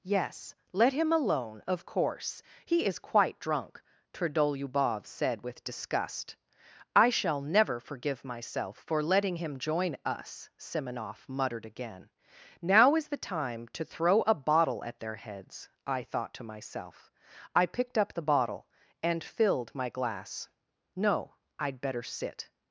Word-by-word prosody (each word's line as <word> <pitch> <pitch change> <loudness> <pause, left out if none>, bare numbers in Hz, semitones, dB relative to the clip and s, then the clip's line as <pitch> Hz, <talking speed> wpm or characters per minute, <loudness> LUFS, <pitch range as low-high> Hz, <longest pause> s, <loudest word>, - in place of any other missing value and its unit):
"Yes, 195 -1 -2 0.2
let 230 +8 +5
him 320 +3 +2
alone, 130 - +1
of 185 -1 -1
course! - - -2 0.2
He 340 0 +3
is - - 0
quite - - +3
drunk," - - -3 0.3
Trudolyubov 140 - +1
said - - -2
with - - -9
disgust. - - -4 0.6
"I 235 - +10
shall 160 -11 +1
never 155 - +3
forgive 140 0 -5
myself 120 -5 -6
for 155 -1 +1
letting 190 +2 +3
him 160 -5 -5
join 160 +5 -1
us," - - -6
Simonov 115 -5 -6
muttered 130 -4 -2
again. 110 -3 -10 0.5
"Now 220 - +9
is 320 -2 +1
the 290 - -3
time 125 - -4
to 160 +6 -5
throw 175 +8 +4
a 220 - +5
bottle 155 +3 +3
at 120 - -9
their 110 -1 -5
heads," 100 -3 -12 0.2
I - - -1
thought - - -4
to 115 - -10
myself. 110 0 -11 0.4
I 180 - +7
picked 245 +7 -3
up 205 -1 +3
the 170 - -4
bottle... 140 -7 +1 0.3
and 165 0 0
filled 160 - +1
my 130 -2 -2
glass... 115 -7 -5 0.5
"No, - - +1 0.3
I'd 140 -4 -3
better 130 -3 -3
sit - - -6
145 Hz, 145 wpm, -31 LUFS, 120-185 Hz, 0.6 s, I